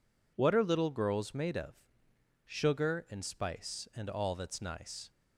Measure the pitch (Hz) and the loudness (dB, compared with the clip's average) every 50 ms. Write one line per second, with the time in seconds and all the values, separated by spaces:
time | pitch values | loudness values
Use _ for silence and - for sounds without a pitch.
0 | _ _ _ _ _ _ _ - 127 151 196 226 226 175 165 160 165 156 139 117 | _ _ _ _ _ _ _ 4 4 6 6 6 4 4 2 2 2 0 2 2
1 | 107 101 101 104 104 - - 135 151 175 170 98 73 69 - - _ _ _ _ | 2 4 4 2 0 -2 -4 -4 -2 -2 -2 -4 -6 -6 -12 -20 _ _ _ _
2 | _ _ _ _ _ _ _ _ _ _ - - - 151 143 143 151 156 165 170 | _ _ _ _ _ _ _ _ _ _ -4 4 4 4 4 4 2 0 0 -2
3 | - _ 104 98 98 - - _ 104 90 82 - - - - - - - _ 117 | -6 _ -10 -8 -8 -8 -6 _ -4 -4 -4 -6 -8 -10 -10 -10 -12 -10 _ -8
4 | 107 98 95 104 104 95 90 90 92 - - - 101 90 80 - - - - - | -8 -6 -2 0 0 0 0 -2 -4 -8 -6 -8 -6 -6 -6 -8 -10 -12 -12 -12
5 | - - _ _ _ _ _ | -14 -16 _ _ _ _ _